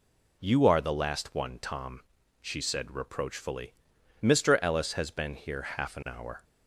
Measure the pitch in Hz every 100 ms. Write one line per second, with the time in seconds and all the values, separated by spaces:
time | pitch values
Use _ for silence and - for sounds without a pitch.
0 | _ _ _ _ 95 131 127 82 76 76
1 | 73 71 - 73 65 60 - 69 65 64
2 | _ _ _ _ - 76 - 69 64 67
3 | 65 - 67 - - 65 62 _ _ _
4 | _ _ 107 147 - 143 87 80 78 -
5 | 80 - 76 71 - 69 67 - 69 -
6 | 65 60 58 60 _ _